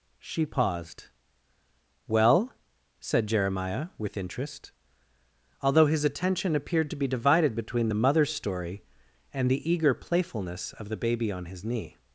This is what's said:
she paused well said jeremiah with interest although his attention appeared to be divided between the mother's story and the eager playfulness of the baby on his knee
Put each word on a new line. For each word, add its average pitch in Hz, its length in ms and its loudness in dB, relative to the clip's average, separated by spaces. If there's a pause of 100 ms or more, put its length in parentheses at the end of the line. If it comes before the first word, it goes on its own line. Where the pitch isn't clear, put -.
(180)
she - 280 -4
paused 92 600 -2 (1000)
well 117 460 4 (460)
said 113 280 -2
jeremiah 98 600 0 (100)
with 107 180 -6
interest - 560 -8 (880)
although 147 260 6
his 147 180 0
attention 175 500 0
appeared 151 340 0
to 151 60 -6
be 139 120 -2
divided 131 500 2
between 117 340 0
the 104 60 0
mother's 139 400 4
story 92 500 -6 (480)
and 127 180 0
the 135 200 0
eager 156 240 4
playfulness 101 800 -4
of 104 160 -12
the 107 80 -2
baby 117 340 -2
on 92 140 -6
his 90 180 -10
knee 113 340 -6 (160)